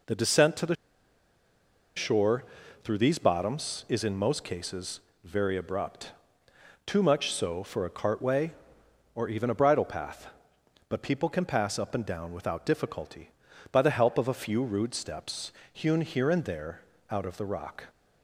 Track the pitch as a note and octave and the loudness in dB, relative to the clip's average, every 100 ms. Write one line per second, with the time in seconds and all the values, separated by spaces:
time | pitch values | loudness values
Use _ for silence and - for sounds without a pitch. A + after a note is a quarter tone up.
0 | - A2 A2+ - D#3 - E3 C#3+ _ _ | -4 -2 4 6 6 4 -2 -2 _ _
1 | _ _ _ _ _ _ _ _ _ - | _ _ _ _ _ _ _ _ _ -10
2 | - A2 G2+ B2 - - - - - G#2 | 2 4 4 2 -2 -20 -20 -12 -4 4
3 | B2+ E3 G#2 F2 G2 D3 - - - A#2 | 4 6 2 2 -2 -4 -8 -10 -4 -2
4 | A2 G2 G#2 D3 - F2+ - F#2 F2+ - | 0 0 0 0 -6 -8 -8 -8 -10 -12
5 | _ _ F2+ G2+ G2 F#2+ F2 F#2+ E2 - | _ _ -4 0 0 -2 -4 -4 -4 -8
6 | - - _ _ _ _ - - - G3+ | -18 -18 _ _ _ _ -20 -16 0 2
7 | F3+ C#3+ - - F2+ E2+ G2 A2+ F2 - | 4 4 0 -2 -2 -4 -6 -4 -4 -2
8 | G#2+ G#2+ B2+ C3+ E3 - - - _ _ | -2 0 0 0 -2 -8 -20 -20 _ _
9 | _ - A2 G#2+ A#2+ A2 C#3 D3 F#2+ E2 | _ -6 -4 -2 -2 4 6 6 2 -4
10 | D2+ - - - _ _ _ _ _ A2 | -8 -12 -20 -20 _ _ _ _ _ -6
11 | - C#3+ E3 - F3+ B2 G#2 - G2+ B2+ | -2 -2 0 0 0 0 0 -2 -2 -4
12 | G2+ E2+ E2+ F2 F#2+ E2+ - D3+ - - | -4 -6 -6 -6 -4 -4 0 0 -2 -6
13 | D#2 - D#2 _ _ - - C3 D3 B2+ | -10 -14 -20 _ _ -20 0 4 4 4
14 | A#2+ - B2 B2 - A2 C3 G2+ A#2+ - | 4 4 0 -4 -2 0 0 0 0 -4
15 | - D#2 - - - - - - D#3+ D#3+ | -8 -10 -10 -10 -12 -16 -20 -4 0 0
16 | D#3 B2+ C3+ F3 A#2 D#2+ D#2 - _ _ | 0 0 2 2 0 -6 -8 -12 _ _
17 | _ G#2 F#2 - G2+ F#2 C#2+ - - _ | _ -4 -4 -6 -6 -4 -6 -14 -20 _
18 | _ _ | _ _